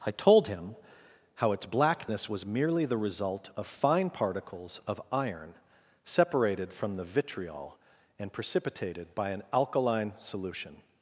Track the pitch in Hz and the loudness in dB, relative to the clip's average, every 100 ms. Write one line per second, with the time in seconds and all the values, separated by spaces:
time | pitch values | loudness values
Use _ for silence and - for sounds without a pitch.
0 | - - - 220 101 92 90 117 - - | -4 4 8 8 6 -6 -8 -12 -20 -20
1 | - - _ - 113 101 92 113 151 165 | -20 -20 _ 0 2 2 -2 2 2 2
2 | - 104 - 101 95 113 156 165 147 117 | -4 -6 -4 -6 -2 0 2 2 2 0
3 | 104 92 98 98 - - 98 - 139 170 | 0 -2 -4 -4 -8 -10 -10 0 4 4
4 | 185 - 101 92 - 90 90 - - 104 | 2 0 -2 -2 -8 -14 -12 -10 -6 -6
5 | - 131 131 85 82 87 _ _ _ _ | -4 -2 -2 -6 -12 -20 _ _ _ _
6 | - - 170 139 110 95 92 - 107 95 | 0 4 4 4 2 2 -6 -4 -4 -4
7 | 87 110 139 - 87 73 69 - _ _ | -2 -2 -2 -8 -8 -8 -12 -16 _ _
8 | _ - 101 - 107 180 139 - 98 85 | _ -12 -10 -8 -2 -2 -2 -6 -8 -6
9 | 82 - 98 98 - 127 139 139 123 113 | -8 -4 -4 -4 0 0 2 2 2 2
10 | 107 101 - 101 92 87 - 73 _ _ | -2 -6 -10 -6 -6 -8 -12 -16 _ _